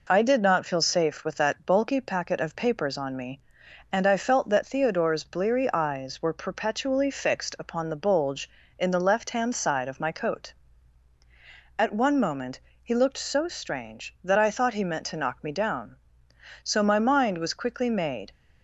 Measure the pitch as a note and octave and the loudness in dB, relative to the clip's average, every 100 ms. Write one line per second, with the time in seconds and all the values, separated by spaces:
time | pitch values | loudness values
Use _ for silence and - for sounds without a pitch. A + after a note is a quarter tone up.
0 | - F#3+ A3+ C#4 G3 F3+ - F3 - F3+ | 4 4 6 4 6 4 2 0 2 2
1 | D#3+ - D#3 - D3 - - F#3+ A3 C4+ | 0 -2 -8 0 0 0 2 2 2 -2
2 | - F#3 F3 F#3 D#3+ - A#3+ A#3 D3 C#3 | -2 -4 -2 -2 -2 -2 -2 0 -4 -4
3 | C3+ C3 B2+ C3 _ _ - - - F#3+ | -6 -6 -8 -12 _ _ -20 -20 -4 2
4 | F#3+ F#3+ - C4 - G3+ - C4+ C4 F3+ | 4 4 4 2 4 0 2 0 2 2
5 | E3 D#3 - F3 G3+ B3 C4+ E3+ D3+ C3+ | 2 0 -4 -2 0 0 0 0 0 -4
6 | C3 - E3 D#3 - - G#3+ A3 C4+ C4 | -10 -4 -4 -4 -8 -4 -4 -4 -2 0
7 | C#4 - D#3 A#2+ - - - E3 D#3+ D3+ | 0 0 -2 -2 -4 -10 -8 -6 -4 -2
8 | G3+ F#3 C#3 C#3 - - _ - F#3 F3+ | 2 2 2 -4 -12 -18 _ -4 0 2
9 | F#3 A3+ - A#3 A#3 A#3+ E3 C3+ B2+ C3 | 2 2 0 -4 -2 -2 0 0 -2 -4
10 | D#3 - A3+ - - - - - _ _ | -6 -2 -4 -4 -10 -20 -20 -20 _ _
11 | _ _ _ - - - _ - G#3+ G#3 | _ _ _ -20 -20 -20 _ -2 -2 2
12 | C4 C#4+ F#3+ C#3 B2+ - _ _ - A#3+ | 2 2 0 -2 -8 -10 _ _ -4 2
13 | C4+ - - C#4+ E4+ - - C#3 A2+ A2 | 2 0 -4 -2 -2 -8 -8 -8 -8 -14
14 | - _ F3+ G3+ G#3+ G#3 B3+ G#3+ F#3 D#3+ | -16 _ 0 2 2 2 -2 0 -4 -4
15 | - D#3+ C3 - D#3 D3 G#3+ C#3 G#2 - | -6 -4 -4 -4 -8 -4 -2 -4 -10 -20
16 | _ _ _ _ - - - A3 G#3 G#3 | _ _ _ _ -20 -14 -2 2 4 4
17 | A#3 C#4+ B3 F3 E3 - A#3+ - B3 G#3+ | 4 4 2 0 -4 -4 -6 -2 -2 0
18 | D#3+ A#2+ G2+ _ _ _ | -2 -4 -10 _ _ _